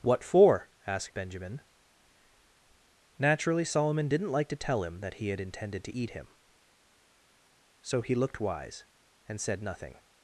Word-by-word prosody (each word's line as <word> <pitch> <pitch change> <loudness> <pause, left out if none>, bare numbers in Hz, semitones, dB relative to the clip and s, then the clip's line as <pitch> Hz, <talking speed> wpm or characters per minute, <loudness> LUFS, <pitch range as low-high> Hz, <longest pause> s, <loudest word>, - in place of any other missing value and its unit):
"What 125 0 +3
for?" 195 +2 +8 0.2
asked 95 0 -4
Benjamin. 95 -2 -9 1.6
Naturally, 160 +4 +3
Solomon 150 -1 +1
didn't 150 +9 0
like 150 0 0
to 145 - -4
tell 130 -7 -1
him 85 +1 -9
that 95 -2 -8
he 105 -3 -5
had 100 0 -3
intended 100 +1 -8
to 105 - -11
eat 120 -4 -5
him. - - -13 1.5
So 125 - -1
he 125 +2 -1
looked 130 0 -1
wise, 85 -11 -6 0.4
and 105 0 -8
said 105 -3 -3
nothing. 105 - -10
115 Hz, 145 wpm, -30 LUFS, 100-150 Hz, 1.6 s, for